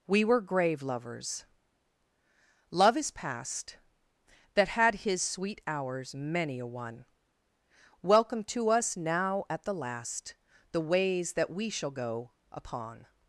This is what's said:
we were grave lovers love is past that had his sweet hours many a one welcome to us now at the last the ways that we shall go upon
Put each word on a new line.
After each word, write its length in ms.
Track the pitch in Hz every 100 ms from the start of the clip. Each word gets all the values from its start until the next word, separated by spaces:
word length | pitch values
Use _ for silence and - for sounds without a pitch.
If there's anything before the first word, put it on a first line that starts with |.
| -
we 160 | 202
were 180 | 214 247
grave 400 | 185 185 170 151
lovers 640 | 135 123 120 117 - - - _ _ _ _ _ _ _ _ _ _ _ _
love 260 | 170 202 262
is 140 | 285
past 680 | - 160 120 131 - - - _ _ _ _ _ - _
that 140 | - 190
had 360 | 233 226 208
his 160 | 220 185
sweet 400 | - - 196 208 -
hours 480 | 151 135 131 127
many 420 | 139 147 170 160 127
a 80 |
one 400 | 120 123 117 117 123 _ _ _ _ _ _ _ - _
welcome 420 | 175 214 226 233
to 240 | 202 247 220
us 280 | 226 233 190
now 480 | 160 170 190 196 -
at 140 | 160
the 100 | -
last 640 | 190 123 120 117 - - - _ _ _
the 80 | 170
ways 540 | 160 180 190 180 170
that 160 | - 160
we 200 | 165 220
shall 220 | - 147
go 400 | 135 120 113 120 _ _
upon 580 | - - 127 113 113 - _